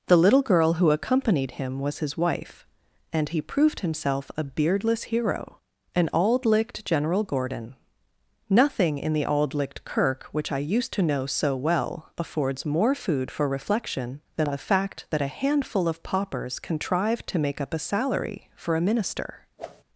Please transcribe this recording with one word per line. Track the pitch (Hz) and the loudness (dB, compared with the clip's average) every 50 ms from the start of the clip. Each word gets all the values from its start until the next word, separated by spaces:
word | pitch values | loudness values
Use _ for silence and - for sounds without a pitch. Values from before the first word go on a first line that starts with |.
| _ | _
The | - 180 | 6 6
little | 165 165 196 240 277 | 6 8 6 6 6
girl | 262 - 196 165 160 160 165 | 4 4 4 4 4 4 4
who | 160 185 156 | 4 4 4
accompanied | 147 156 - - 254 269 - 233 185 139 135 131 | 4 2 2 0 0 2 2 2 2 2 0 -2
him | - - 135 131 131 135 | -4 -6 -6 -4 -4 -2
was | 139 143 147 - | -4 -4 -2 -2
his | 160 139 - | -4 -4 -2
wife, | - 170 170 143 - - - - - - _ _ _ _ _ _ _ _ _ - | -2 -2 -2 -2 -4 -8 -12 -18 -20 -20 _ _ _ _ _ _ _ _ _ -2
and | 160 151 - | -2 -2 0
he | 175 156 | -2 -4
proved | - - - 277 302 302 - - | -4 -2 0 2 2 2 2 0
himself | - 165 156 - - 143 135 139 139 - - | -4 -4 -4 -2 -2 -2 -2 -2 -4 -6 -6
a | - 151 | -6 -6
beardless | 139 - - 151 160 190 202 214 220 226 226 - | -4 -2 0 0 2 2 0 0 0 -2 -2 -2
hero, | - 226 233 240 196 - - - - - _ _ _ _ _ _ _ _ | -4 -2 -2 0 -2 -2 -4 -8 -12 -14 _ _ _ _ _ _ _ _
an | 175 170 - | 2 2 2
Auld | - 165 180 214 240 254 - | 2 2 2 2 2 2 2
Licht | 226 214 214 220 220 - - - | 2 2 2 2 -2 -8 -12 -2
General | - 170 147 147 160 175 202 214 | 0 0 0 2 0 0 -2 -2
Gordon. | - 147 131 127 123 123 117 113 117 131 _ _ _ _ _ _ _ _ _ _ _ _ _ _ _ | -2 -2 -2 -2 -2 -4 -8 -8 -12 -16 _ _ _ _ _ _ _ _ _ _ _ _ _ _ _
Nothing | 190 214 269 294 - - 190 160 147 | 4 6 6 4 4 2 2 2 2
in | 139 - 156 156 | -2 -2 0 0
the | 151 143 | 0 0
Auld | - 147 147 151 139 143 | 2 2 2 0 0 0
Licht | 147 143 135 - - _ | -2 -4 -4 -6 -16 _
kirk | - - 233 180 135 131 - - - - | -4 0 0 2 2 0 -2 -10 -6 -4
which | 151 151 - | -4 -2 -2
I | 151 | -4
used | 139 147 147 196 247 247 - - | -4 -2 0 0 0 0 -2 0
to | - | 0
know | 180 156 147 139 131 | 2 2 2 0 -2
so | 139 - - - 143 135 | -2 -2 0 0 0 0
well | 131 131 156 175 147 - - - - - _ _ | 0 0 0 0 0 0 -2 -6 -10 -12 _ _
affords | - 165 - - 156 139 135 135 - - | -8 -8 -4 -2 -2 0 0 -2 -2 -4
more | 151 147 160 202 254 285 | -2 0 2 2 2 0
food | - - - 151 131 131 127 | 0 0 -2 0 0 -2 -4
for | - - 147 | -2 -2 0
reflection | 139 139 135 - - 208 233 - - - 139 123 120 135 147 _ _ _ | 0 0 -4 0 -2 -2 -2 -2 -4 -6 -6 -4 -6 -8 -10 _ _ _
than | - 156 147 | -2 -2 -2
the | 139 | -2
fact | 139 - - 208 190 196 196 - - - _ | -6 0 0 0 0 0 -2 -8 -14 -6 _
that | - 147 | -2 -2
a | 143 | -2
handful | 139 - - 254 277 302 294 262 - - 202 175 | -2 -4 -2 -2 0 2 0 0 0 0 0 2
of | 165 160 - _ | 0 -2 -4 _
paupers | - - 185 196 - - 123 123 127 - - | -2 -2 -2 -2 -2 -4 -6 -6 -6 -8 -10
contrived | - - 165 151 - - 185 180 202 220 233 233 - | -4 -4 -4 -4 0 -2 0 0 0 0 -2 -2 -4
to | - - 165 | -4 -2 0
make | 147 143 143 - | 0 0 -2 -4
up | 143 - - | -6 -4 -4
a | 160 | -6
salary | - - - 202 254 277 190 - - - - - - _ _ | -4 -2 -2 -2 0 0 -2 -2 -2 -4 -8 -10 -14 _ _
for | - - - 165 | -8 -2 -2 0
a | 160 | 2
minister." | 170 190 233 240 190 - - - - - - - _ _ _ _ - - - _ _ _ _ | 2 2 0 0 -2 -4 -4 -6 -8 -8 -12 -18 _ _ _ _ -16 -16 -16 _ _ _ _